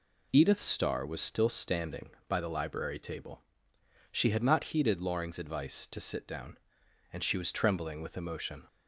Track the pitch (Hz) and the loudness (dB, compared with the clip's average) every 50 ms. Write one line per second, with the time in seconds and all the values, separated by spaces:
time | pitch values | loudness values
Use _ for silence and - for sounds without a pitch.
0 | _ _ _ _ _ _ - 139 160 196 202 - - - - - 92 73 64 65 | _ _ _ _ _ _ 6 6 8 8 6 4 4 2 2 2 2 0 0 0
1 | 69 73 80 82 - - - - 110 117 - - - - 92 85 85 80 73 - | -2 -2 0 0 0 2 4 2 2 4 2 0 0 0 0 0 0 -4 -6 -8
2 | - - - - _ _ 92 90 85 82 82 76 76 78 - - 76 73 73 73 | -10 -14 -18 -20 _ _ -2 -2 -2 -2 -2 -2 -4 -4 -4 -4 -4 -4 -6 -6
3 | - - 78 73 - - - - _ _ _ _ _ _ _ _ _ _ _ - | -6 -8 -8 -8 -8 -12 -14 -16 _ _ _ _ _ _ _ _ _ _ _ -20
4 | - _ - - - 113 107 107 117 131 151 151 - - - 156 143 117 98 85 | -20 _ -4 2 2 2 2 4 4 4 4 2 2 -2 0 2 2 2 2 2
5 | 90 90 87 87 85 85 82 - 85 76 78 73 71 69 - - - - - 107 | 0 -2 0 0 -2 -4 -6 -6 -6 -4 -4 -4 -4 -4 -4 -6 -4 -4 -4 -2
6 | - - - - - - 73 71 64 64 - - _ _ _ _ _ _ _ _ | -2 -2 -2 -2 -6 -6 -8 -8 -8 -10 -14 -16 _ _ _ _ _ _ _ _
7 | _ _ - 90 - - - 92 87 - - - - 107 95 87 82 80 76 78 | _ _ -8 -6 -4 -2 -2 0 -2 -2 0 2 2 2 2 2 -2 -6 -6 -6
8 | 80 80 - 92 85 85 82 80 - - - 78 - - _ _ _ | -8 -8 -6 -6 -6 -4 -6 -6 -6 -8 -8 -10 -14 -20 _ _ _